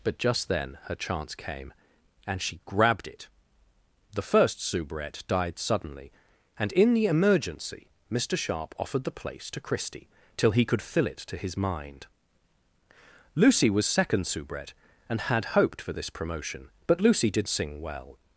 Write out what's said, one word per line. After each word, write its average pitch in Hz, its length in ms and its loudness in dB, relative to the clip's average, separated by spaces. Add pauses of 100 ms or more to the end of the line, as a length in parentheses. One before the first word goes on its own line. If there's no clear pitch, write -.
But 107 140 -2
just - 300 -2
then 69 380 -4
her 87 100 -6
chance 78 400 -6
came, 69 380 -12 (520)
and 95 160 -4
she - 240 -6
"grabbed 107 420 2
it." - 200 -16 (840)
The 101 100 -2
first 202 400 2
soubrette 76 640 -4
died 90 320 -2
suddenly, 71 520 -4 (460)
and 104 140 0
in 226 220 6
the 226 120 4
emergency 165 840 2 (220)
Mister 120 260 0
Sharp 82 440 -4
offered - 240 -2
the - 160 -8
place - 320 -10
to - 100 -10
Christie - 480 -6 (280)
till 113 140 6
he 117 140 4
could 113 160 0
fill - 240 0
it 85 140 -6
to - 180 -10
his 87 220 -6
mind. 78 500 -4 (1300)
Lucy 165 340 6
was 101 160 4
second 104 400 2
soubrette, 71 480 -8 (360)
and 113 120 -2
had 117 320 -2
hoped - 280 2
for - 100 -8
this - 180 -6
promotion; 76 600 -8 (180)
but 170 140 4
Lucy 214 280 4
did 101 200 0
sing 73 320 -4
well. 67 380 -10 (180)